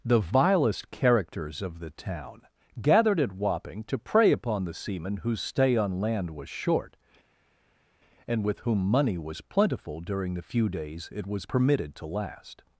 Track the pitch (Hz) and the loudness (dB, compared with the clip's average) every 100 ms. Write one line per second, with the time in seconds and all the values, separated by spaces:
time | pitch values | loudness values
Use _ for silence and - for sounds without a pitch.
0 | 117 120 87 127 165 190 127 - - - | 4 2 4 4 6 6 4 0 -8 0
1 | 127 120 87 95 78 78 95 85 82 - | 4 4 2 -6 -6 -4 -6 -6 -10 -8
2 | - 85 120 110 _ _ _ - 135 190 | -6 -6 -8 -14 _ _ _ -2 4 4
3 | 220 185 120 92 101 85 - 87 - 127 | 4 2 0 0 -2 -2 -4 -10 -6 -6
4 | - 220 214 107 120 104 90 - - 92 | 0 4 4 2 -2 -2 -4 -6 -6 -6
5 | 85 101 117 110 - - 135 120 101 92 | -4 -4 -4 -4 -4 2 2 4 2 0
6 | 110 110 87 78 69 - - 165 - _ | 0 -2 -4 -8 -10 -6 0 0 -2 _
7 | _ _ _ _ _ _ _ _ _ _ | _ _ _ _ _ _ _ _ _ _
8 | _ _ - 113 104 101 120 104 95 123 | _ _ -4 -2 0 -2 0 0 2 2
9 | 139 87 78 80 - - 202 - - 78 | 2 -2 -6 -10 -4 0 2 0 -6 -8
10 | 87 98 92 90 - 120 110 87 76 82 | -4 -4 -2 -4 -2 0 0 -2 -6 -10
11 | - 104 95 101 - 127 131 139 78 - | -10 -8 -6 -6 -2 0 2 2 -2 -8
12 | 78 98 92 69 - - _ | -6 -6 -6 -10 -18 -20 _